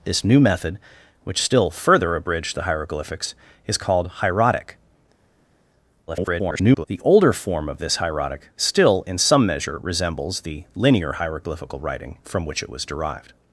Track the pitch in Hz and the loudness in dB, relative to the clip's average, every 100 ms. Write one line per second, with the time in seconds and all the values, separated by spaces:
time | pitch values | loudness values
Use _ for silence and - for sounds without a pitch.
0 | - 92 98 135 123 90 80 95 - - | -4 -2 4 6 6 4 -4 -8 -16 -20
1 | _ _ - 95 - 127 87 - - 175 | _ _ -8 -4 2 2 2 0 2 4
2 | 85 85 - 82 82 - 90 78 76 76 | 4 -2 -2 -4 -4 -6 -4 -4 -4 -8
3 | - 80 - - _ _ - 101 - 90 | -8 -10 -10 -12 _ _ -6 -4 0 0
4 | 85 - 98 92 117 - - - _ _ | -2 -2 -2 2 2 0 -6 -20 _ _
5 | _ _ _ _ _ _ _ _ _ _ | _ _ _ _ _ _ _ _ _ _
6 | - 82 90 87 92 - 101 131 78 101 | -8 -6 -2 -2 -2 0 2 2 0 -2
7 | - 202 170 101 - 82 76 69 80 - | 4 6 6 2 -2 -2 -4 -6 -4 -2
8 | 85 76 71 71 - - - - 160 95 | -2 -4 -4 -6 -14 -6 -2 4 4 4
9 | - 90 - 143 104 71 - 73 90 85 | -2 -2 4 4 4 0 -6 -8 -6 -2
10 | 87 76 76 92 82 76 - 90 131 117 | -2 -4 -6 -8 -10 -12 -12 0 4 4
11 | 76 - 82 78 - 78 - 69 73 67 | 2 -4 -4 -4 -8 -8 -10 -8 -6 -6
12 | 60 - - 95 78 73 - 69 - 71 | -10 -16 -6 -4 -4 -6 -8 -10 -8 -6
13 | 78 52 - _ _ | -6 -6 -16 _ _